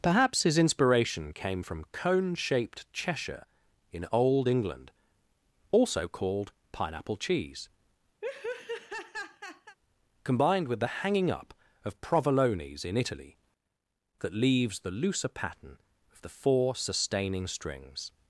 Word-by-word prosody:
Perhaps 250 +9 +5
his 170 -4 +4
inspiration 125 - +4
came 95 +3 -5
from 80 -3 -9
cone 185 0 +1
shaped 125 -8 -2
Cheshire - - -4 0.5
in 85 +1 -8
old 130 +2 +4
England, 100 - 0 0.8
also - - +4
called 100 +1 -4 0.2
Pineapple 110 - -5
cheese, 180 - -3 2.6
combined 145 +7 +3
with 120 -2 -3
the 120 - -2
hanging 190 -4 +2
up - - -7 0.3
of 100 0 -8
Provolones 125 - +2
in 90 +7 -3
Italy 70 - -4 0.8
that - - -5
leaves 125 -3 +3
the 95 - -7
looser 185 - -1
pattern - - -9 0.3
of - - -25
the - - -13
four 130 -1 +2
sustaining 95 -2 -1
strings. 70 -6 -8
120 Hz, 110 wpm, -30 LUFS, 95-150 Hz, 2.6 s, Perhaps